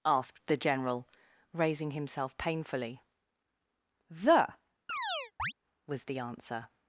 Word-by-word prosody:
asked 130 -4 +2
the 155 - +4
general, 130 -5 +1 0.5
raising 155 -2 +1
himself 140 -2 -3
painfully. 135 -7 -3 1.1
"The!" 220 - +6 1.3
was 140 -5 -5
the 135 -1 -5
answer. 120 -1 -6
140 Hz, 85 wpm, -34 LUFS, 125-155 Hz, 1.3 s, The